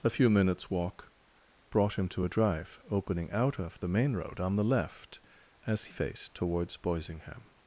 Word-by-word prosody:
A 115 - +5
few 120 0 +5
minutes' 95 -3 +4
walk 90 -1 -4 0.6
brought 105 -1 +3
him 95 -2 0
to 90 0 -1
a 90 - +1
drive 95 -5 +1
opening 95 -4 -2
out 125 +5 +2
of 85 -3 -7
the 90 - -3
main 120 +9 +3
road 90 - -5
on 95 +2 0
the 105 0 +3
left 125 +2 -1 0.5
as 110 -1 -1
faced - - -5
towards 85 0 -1
Boisingham. 80 -2 -5
95 Hz, 170 wpm, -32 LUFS, 90-110 Hz, 0.6 s, A